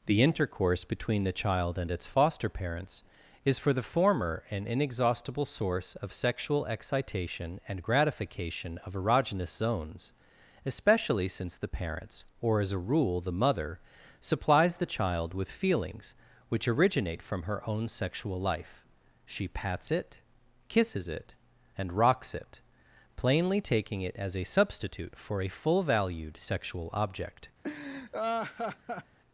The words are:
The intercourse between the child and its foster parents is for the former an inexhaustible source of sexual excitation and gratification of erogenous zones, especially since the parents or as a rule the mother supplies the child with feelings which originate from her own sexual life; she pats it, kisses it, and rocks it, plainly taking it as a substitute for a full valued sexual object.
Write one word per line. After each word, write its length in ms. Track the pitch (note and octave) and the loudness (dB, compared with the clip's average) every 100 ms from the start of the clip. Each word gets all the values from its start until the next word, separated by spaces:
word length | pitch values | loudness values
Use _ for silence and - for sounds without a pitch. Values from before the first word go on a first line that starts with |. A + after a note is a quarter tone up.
| - | 4
The 160 | G#2 | 6
intercourse 600 | C#3 D#3+ C#3+ - F#2 F2+ | 6 4 -2 2 2 2
between 420 | - G#2+ - G#2+ | -2 -6 0 2
the 60 | F#2+ | 2
child 460 | - G#2 F#2 F2 F2 | 0 0 2 0 -2
and 140 | E2+ | -2
its 160 | F2 - | -4 0
foster 420 | C3+ D3+ - A2 | 4 4 2 -4
parents 540 | - F#2 E2+ F#2 - - - - - | -4 -4 -6 -8 -12 -16 -20 -20 -2
is 140 | C#3 B2+ | 0 2
for 140 | D3 | 2
the 100 | B2+ | 0
former 600 | - E3 F#3+ E3+ F2 E2 - | 0 2 4 4 0 -2 -4
an 160 | G2+ | -6
inexhaustible 800 | G#2 A#2+ D3 A#2+ A#2+ A#2 - C3+ | -2 -2 -2 2 2 2 -4 -4
source 500 | C#3 - G2 F2+ - | -4 -2 0 0 -4
of 180 | - G2+ | -8 -6
sexual 520 | - A#2+ - - D3 | 0 0 0 -2 0
excitation 920 | - A2 - C#3 - G2 F2 - E2+ F#2 - | 0 -6 -2 -2 -2 -4 -4 -4 -6 -8 -8
and 160 | F#2+ | -6
gratification 960 | E2+ B2+ D3+ - G2 - E2+ - F2 E2+ | 0 2 2 0 -8 -6 -6 -6 -8 -8
of 80 | - | -8
erogenous 640 | F#2+ F#2+ B2 B2+ G2 F2 | -2 2 2 2 -4 -4
zones, 560 | - A2+ G#2 D#2 - - _ _ _ - - | -2 0 0 -4 -10 -16 _ _ _ -20 -10
especially 600 | C3+ - - A3 - A2 F#2 | -4 2 4 4 4 0 0
since 280 | - F2+ | -2 -6
the 120 | - - | -6 -6
parents 580 | - E2+ D#2+ - - - _ | -4 -4 -4 -8 -14 -14 _
or 180 | A#2 G#2+ | 2 2
as 120 | G2 | 2
a 80 | G2 | -2
rule 420 | F#2 D#3 A2+ F2+ | 2 2 4 2
the 100 | F2 | 0
mother 480 | F2 C3 G#2 D2+ E2+ - - - - | 2 2 2 -4 -8 -16 -20 -20 -10
supplies 580 | - D3+ - D3 F3 F3 | -2 0 6 6 6 2
the 80 | |
child 480 | E3 - F#2+ E2+ E2+ | -4 0 0 2 -2
with 180 | F#2+ F#2+ | -2 -4
feelings 600 | - F#3+ D3 F2 G#2 - - - - _ | -2 2 2 0 -8 -14 -18 -20 -20 _
which 180 | A#2 - | 0 2
originate 540 | A#2 F#3+ D3 F#2 E2 | 4 4 4 0 -4
from 220 | - F#2+ | -4 -4
her 240 | E2+ G2+ - | -2 -4 -2
own 180 | G#2+ A2+ | -2 -4
sexual 540 | - F#2+ - G#2 F#2 | -4 -4 -4 -6 -2
life; 400 | F#2+ D#2+ - - _ _ _ _ | 0 -2 -6 -20 _ _ _ _
she 240 | - - F#2+ | -12 -6 -4
pats 440 | - G2 F2+ - | -4 -4 -2 -2
it, 300 | E3 - - _ _ _ _ _ | -2 -4 -18 _ _ _ _ _
kisses 400 | A3 A3+ G2 E2+ | 2 4 0 -4
it, 280 | D#2 - - _ _ _ - | -6 -8 -20 _ _ _ -6
and 160 | F#2 | -2
rocks 400 | F#2 A#2 B2+ - | 4 4 4 -2
it, 280 | - - - _ _ _ - _ - | -8 -10 -20 _ _ _ -20 _ -2
plainly 420 | B2+ D3 F3+ G3+ | 4 4 4 0
taking 420 | - A2+ - G2+ | 2 0 0 -4
it 140 | F#2 | -4
as 220 | - G2 F#2 | -4 -4 -2
a 80 | |
substitute 720 | F2+ - G3+ - G2 - E2 - | 2 2 2 0 -6 -6 -10 -12
for 240 | - G2+ | -6 -2
a 80 | F#2+ | -2
full 340 | - D3+ F3+ | -2 2 2
valued 540 | E3+ A2 F#2+ E2+ D#2 D2 | 4 2 2 -2 -8 -10
sexual 520 | - F#2+ - F2+ E2 | -4 -4 -4 -6 -4
object. 560 | G#2 G#2 F#2+ F2 - - _ D4+ D4+ C#4+ C#4 B3 G#3 A3+ A3+ G#3 - A3+ - - G3 - _ _ | -2 -2 -4 -8 -10 -20 _ -10 -10 -12 -12 -8 -4 -2 -2 -4 -6 -8 -8 -10 -12 -12 _ _